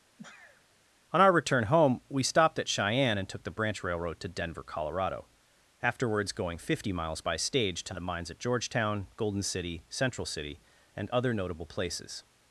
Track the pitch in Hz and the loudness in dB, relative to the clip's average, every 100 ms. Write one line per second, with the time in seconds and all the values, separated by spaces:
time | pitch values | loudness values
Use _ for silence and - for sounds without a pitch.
0 | _ _ - - - _ _ _ _ _ | _ _ -20 -20 -20 _ _ _ _ _
1 | _ 160 196 170 - 131 104 165 147 123 | _ 6 8 8 4 2 6 6 6 4
2 | _ 139 123 - 160 - - - 101 120 | _ -2 4 6 6 2 -2 0 2 4
3 | 131 101 95 101 - 87 107 101 92 85 | 2 2 -4 -8 -8 -2 -2 -2 -4 -2
4 | 85 80 98 85 85 73 - 76 76 87 | -4 -6 -8 -6 -6 -6 -8 -6 -4 -2
5 | 92 64 - _ _ _ _ _ 120 - | -2 -4 -10 _ _ _ _ _ -4 0
6 | 120 107 98 - 90 85 - - 110 90 | 0 0 0 -4 -4 -4 -4 -2 -2 -2
7 | 80 80 87 82 - 135 101 85 - 92 | -2 -4 -2 -2 0 0 0 -2 -8 -8
8 | 90 85 85 80 120 123 - 123 107 104 | -6 -6 -8 -6 -2 -2 -2 0 0 -2
9 | 92 - 107 101 95 95 87 82 - - | -6 -4 -2 0 -2 -4 -6 -8 -10 -2
10 | 131 - 85 82 73 73 _ _ _ - | -2 -2 -8 -6 -8 -10 _ _ _ -8
11 | 101 123 123 110 90 80 82 - 90 - | -2 0 0 -2 -4 -6 -8 -4 -4 -6
12 | - - _ _ _ | -12 -16 _ _ _